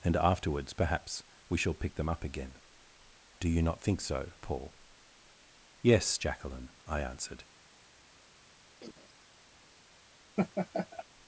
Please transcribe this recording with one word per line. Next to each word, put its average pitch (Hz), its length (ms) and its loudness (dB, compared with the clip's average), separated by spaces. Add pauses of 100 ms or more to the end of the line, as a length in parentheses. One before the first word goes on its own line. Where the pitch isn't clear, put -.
And 82 120 4
afterwards 80 580 2
perhaps - 500 -2 (260)
we 90 80 0
shall 85 160 0
pick - 220 -6
them 78 140 -2
up 82 140 -4
again. 67 300 -8 (880)
Do 87 100 0
you 82 120 4
not 82 200 2
think 95 200 0
so, 71 300 -4 (100)
Paul?" 67 320 -6 (1080)
"Yes, 117 360 6
Jacqueline," 65 540 -6 (160)
I 76 140 -2
answered. 62 420 -10 (3750)